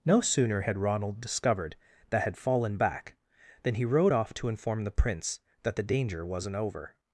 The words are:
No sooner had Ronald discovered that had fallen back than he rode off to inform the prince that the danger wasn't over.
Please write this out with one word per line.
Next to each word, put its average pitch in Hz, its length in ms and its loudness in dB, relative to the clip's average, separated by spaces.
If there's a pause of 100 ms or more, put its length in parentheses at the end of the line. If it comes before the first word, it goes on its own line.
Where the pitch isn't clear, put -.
No 202 160 6
sooner 110 400 2
had 98 160 -2
Ronald 104 440 -2
discovered 104 540 -2 (340)
that 110 140 2
had 104 140 -4
fallen 117 400 0
back 92 380 -2 (480)
than 120 120 0
he 120 100 0
rode 156 280 4
off 113 240 0
to - 120 -4
inform 110 360 -2
the 101 80 -4
prince - 480 0 (240)
that 113 120 -2
the 104 80 -2
danger 104 420 -2
wasn't 92 300 -6
over. 85 400 -6 (180)